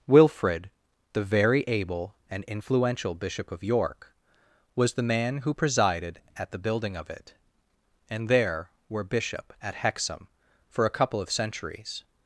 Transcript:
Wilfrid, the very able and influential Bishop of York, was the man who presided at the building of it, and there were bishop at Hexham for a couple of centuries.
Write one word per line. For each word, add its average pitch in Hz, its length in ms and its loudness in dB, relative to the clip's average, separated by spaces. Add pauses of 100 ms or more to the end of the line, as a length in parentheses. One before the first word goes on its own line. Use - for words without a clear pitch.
Wilfrid, 107 600 6 (440)
the 107 100 0
very 107 400 4
able 92 520 -4 (140)
and 98 160 -10
influential 123 680 -2
Bishop - 360 -8
of 85 120 -10
York, - 500 -2 (640)
was 120 180 2
the 123 100 -2
man 117 360 -2
who 147 140 -4
presided 95 680 0 (180)
at - 140 -6
the 101 60 -10
building 107 380 -4
of 80 140 -10
it, - 260 -16 (760)
and 110 200 -6
there 87 400 2 (200)
were 107 140 -4
bishop - 580 -6
at 101 140 -8
Hexham - 520 -4 (420)
for 117 160 0
a 107 60 2
couple 120 300 0
of 90 100 -8
centuries. - 760 -8 (200)